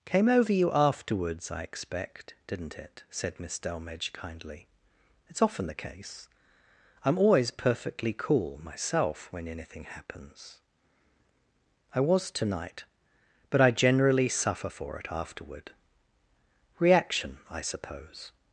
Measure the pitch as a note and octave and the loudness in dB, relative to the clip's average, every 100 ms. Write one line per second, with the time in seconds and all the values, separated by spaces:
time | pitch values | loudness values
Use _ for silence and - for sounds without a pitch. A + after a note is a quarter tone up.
0 | - F#3 A3 B3 G#3+ F#3+ F3 C#3+ D3 - | 2 4 6 6 4 4 4 6 4 2
1 | - G2+ E2+ E2 - E2 E2 - - F2 | -2 -2 -2 -4 -8 -8 -8 -12 -8 -6
2 | F#2+ - - - - F#2 D#2+ - D#2 - | -6 -12 -20 -20 -8 -8 -8 -12 -16 -20
3 | - - F2+ - F2 - F2 E2+ E2 E2 | -14 -6 -6 -6 -10 -6 -6 -6 -8 -10
4 | - - E2+ E2 D#2+ D2+ _ _ _ _ | -10 -10 -12 -12 -14 -16 _ _ _ _
5 | _ _ _ - A3 - E2+ D2+ - D#2 | _ _ _ 0 0 0 -8 -8 -12 -14
6 | - - - _ _ _ _ _ _ _ | -16 -18 -20 _ _ _ _ _ _ _
7 | C3+ F3+ G#3 E3 A#2+ - B2+ A2+ - - | -2 4 6 6 4 0 0 2 -4 -4
8 | A#2 G#2+ - C#3+ D#2+ C#2+ E2 - - E3 | -4 -4 2 2 2 -8 -14 -10 -2 0
9 | G2 D2+ - F2+ E2 E2 D#2 D#2 D#2 - | 0 -2 -12 -10 -8 -10 -12 -14 -14 -16
10 | - - C#2+ - - - _ _ _ _ | -16 -16 -18 -20 -20 -20 _ _ _ _
11 | _ _ _ _ _ _ _ _ _ C3 | _ _ _ _ _ _ _ _ _ 0
12 | C#3+ F#3 - - G#2+ F2+ E2+ - - _ | 4 2 0 -2 -2 -2 -6 -12 -20 _
13 | _ _ _ _ _ C#3 C3 A2+ B2+ C3 | _ _ _ _ _ 6 6 6 4 6
14 | C3+ C3 B2+ - A2 F#2 F#2+ - C#2+ D2+ | 4 4 0 0 -2 -2 -8 -8 -10 -8
15 | - E2 E2 - D2 C#2+ - _ _ _ | -8 -6 -8 -12 -14 -14 -16 _ _ _
16 | _ _ _ _ _ _ _ _ E3+ F3+ | _ _ _ _ _ _ _ _ 6 6
17 | - - C#2 C2 - E2 - - - C#2+ | 4 -6 -6 -14 -12 -10 -8 -10 -10 -14
18 | D2+ - - _ _ | -14 -18 -18 _ _